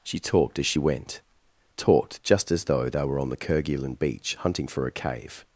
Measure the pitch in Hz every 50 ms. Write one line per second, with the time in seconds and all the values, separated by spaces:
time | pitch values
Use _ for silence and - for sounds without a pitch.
0 | _ - - 85 - - - 90 69 - - - 69 - - 78 69 76 71 -
1 | - - - - _ _ _ _ _ _ _ _ _ _ _ - - - 85 67
2 | - - - - _ - 101 95 - - 85 82 - - 73 64 62 64 69 73
3 | 71 69 69 69 67 64 64 - - - 82 78 73 76 71 67 67 67 64 -
4 | 80 71 55 - - - - - - 90 90 - 71 - - - 65 64 - -
5 | - 71 62 57 53 - - - - _ _